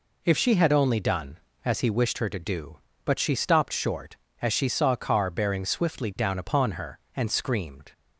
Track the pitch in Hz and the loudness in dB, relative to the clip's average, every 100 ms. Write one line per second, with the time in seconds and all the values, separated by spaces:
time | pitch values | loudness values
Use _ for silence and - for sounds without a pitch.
0 | _ _ - 160 254 190 160 147 139 113 | _ _ 0 2 4 4 6 4 4 2
1 | 104 87 69 76 _ _ 123 127 120 107 | 2 -2 -4 -16 _ _ -2 0 0 2
2 | 120 - 107 95 82 87 73 76 _ _ | 0 0 -4 -4 -4 -4 -6 -16 _ _
3 | - 139 - 131 - 165 - - 117 78 | -4 -2 0 -2 4 2 2 -4 -4 -4
4 | 67 - _ _ 120 - 131 - 143 123 | -8 -18 _ _ -2 0 -2 2 2 0
5 | - 113 95 87 101 98 95 - 170 - | 0 0 0 0 0 0 -4 -2 -4 -2
6 | 113 95 104 92 - 143 123 87 76 - | -6 -2 -2 -2 0 0 0 -2 -10 -12
7 | _ - 113 - - 117 80 69 - _ | _ -4 -2 -2 -2 -2 -4 -12 -20 _
8 | _ | _